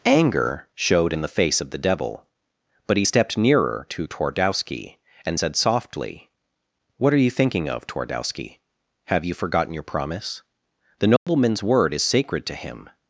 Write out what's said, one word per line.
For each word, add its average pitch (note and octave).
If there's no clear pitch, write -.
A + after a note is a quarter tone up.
Anger E2+
showed E2+
in D#2
the D#2
face E2
of C#2+
the C#2+
devil; C#2+
but G2+
he G2+
stepped -
nearer G2+
to -
Twardowski D2+
and E2
said D#2+
softly: -
"What C#3
are C#3+
you B2
thinking B2
of, B1
Twardowski? B1
Have E2+
you F2
forgotten E2
your D#2
promise? D2+
The G2+
nobleman's A#2+
word G2
is D2
sacred A#2+
to D2
him." A#1